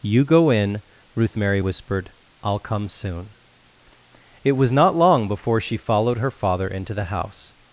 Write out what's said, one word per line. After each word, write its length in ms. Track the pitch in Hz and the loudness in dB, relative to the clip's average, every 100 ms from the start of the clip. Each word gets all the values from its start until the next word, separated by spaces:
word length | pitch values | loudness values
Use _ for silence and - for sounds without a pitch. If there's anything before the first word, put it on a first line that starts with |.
"You 220 | 104 113 | 2 2
go 240 | 139 165 160 | 4 4 4
in," 320 | 110 101 104 - - _ | 2 0 -4 -10 -20 _
Ruth 240 | - 113 | -2 -2
Mary 260 | 110 101 98 | 0 0 0
whispered. 540 | 95 - - 98 92 - _ _ | 0 -4 -4 -6 -6 -20 _ _
"I'll 160 | 104 101 | -6 -6
come 300 | - 107 104 | -4 -6 -4
soon." 420 | - 101 85 101 - _ _ _ _ _ _ _ - _ - | -6 -6 -8 -12 -20 _ _ _ _ _ _ _ -20 _ -4
It 100 | 139 | -2
was 200 | 135 131 | 2 2
not 240 | 135 180 170 | 4 4 4
long 320 | 175 147 104 | 4 4 0
before 320 | 101 - 113 | -4 0 -2
she 160 | - 113 | -2 -6
followed 420 | - 107 117 117 | 0 0 0 -2
her 140 | 127 | -6
father 340 | - 98 92 95 | -4 -2 -2 -4
into 280 | 95 92 | -6 -6
the 160 | 101 87 | -6 -6
house. 440 | 95 95 - - - _ | -6 -6 -10 -14 -14 _